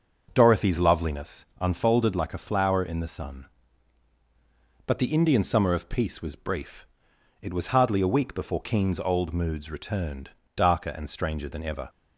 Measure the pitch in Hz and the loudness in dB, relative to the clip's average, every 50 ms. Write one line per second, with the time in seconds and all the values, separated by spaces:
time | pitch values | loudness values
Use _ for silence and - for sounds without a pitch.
0 | _ _ _ _ _ - - - 117 117 113 92 - 98 85 87 90 85 85 82 | _ _ _ _ _ -2 4 8 8 8 8 6 2 0 2 4 6 4 4 4
1 | 85 80 73 71 73 - - - - _ _ - 92 90 87 - - 113 117 120 | 2 -4 -4 -6 -8 -12 -14 -16 -16 _ _ -2 -2 -2 0 2 2 2 4 4
2 | 113 113 90 90 78 - - 80 - - 107 98 95 95 95 95 90 82 85 82 | 2 0 0 -2 -4 -4 -6 -12 -8 -4 -2 0 2 2 2 0 0 -2 -4 -6
3 | 82 76 - - 73 71 69 67 65 _ _ _ _ _ _ _ _ _ _ _ | -6 -6 -8 -8 -10 -10 -10 -14 -16 _ _ _ _ _ _ _ _ _ _ _
4 | _ _ _ _ _ _ _ _ _ _ _ _ _ _ _ _ _ - 120 - | _ _ _ _ _ _ _ _ _ _ _ _ _ _ _ _ _ -2 0 0
5 | 131 - 151 156 170 160 143 110 92 - - 110 101 92 87 82 - _ - 123 | 0 2 2 2 4 4 4 4 2 4 2 2 4 4 2 0 -2 _ -2 -2
6 | 113 98 - - - 78 67 _ _ 98 98 80 69 - - - - _ _ _ | -2 -2 -4 -8 -8 -8 -10 _ _ -4 -4 -4 -6 -10 -16 -20 -20 _ _ _
7 | _ _ _ _ _ _ _ _ - 95 - 90 - - - 131 127 113 104 98 | _ _ _ _ _ _ _ _ -10 -6 -4 -4 -4 0 2 2 2 4 2 0
8 | 92 92 107 143 135 - - 95 87 - 92 80 - - 120 104 95 92 90 90 | 2 2 2 0 -2 -2 -6 -8 -6 -6 -6 -8 -4 -2 0 0 0 0 -2 -2
9 | - 92 90 90 90 80 82 87 87 82 78 78 73 76 78 76 - - 107 98 | -2 0 0 0 -2 -2 -2 -2 -2 -2 -4 -6 -8 -10 -10 -10 -8 -6 -4 -4
10 | 87 78 71 69 69 - _ _ _ _ _ - 95 87 87 82 - 82 - - | -4 -4 -6 -10 -12 -16 _ _ _ _ _ 2 2 2 2 2 -2 -8 -8 -8
11 | 76 73 - - 90 78 78 76 71 71 - 76 78 80 76 69 67 69 _ _ | -10 -10 -6 -4 -4 -4 -4 -4 -6 -8 -8 -8 -8 -6 -8 -8 -10 -12 _ _
12 | _ _ _ | _ _ _